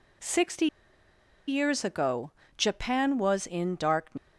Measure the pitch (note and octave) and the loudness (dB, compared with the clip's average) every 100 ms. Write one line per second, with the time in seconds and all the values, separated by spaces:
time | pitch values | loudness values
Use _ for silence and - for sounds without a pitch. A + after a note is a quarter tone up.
0 | _ _ - - F4 - D#4+ _ _ _ | _ _ -2 0 0 0 -2 _ _ _
1 | _ _ _ _ - C#4 C#4+ C#4 G3 - | _ _ _ _ -4 0 0 0 -2 0
2 | C#3 B2 C#3+ _ - - G#3+ - - B3+ | 0 0 -6 _ -20 -2 -2 0 -2 0
3 | C#4 C4+ G3 G3 - F3 F3+ F3+ D#3 D#3+ | 2 2 2 0 -2 -4 -4 -2 0 0
4 | - - _ | -2 -16 _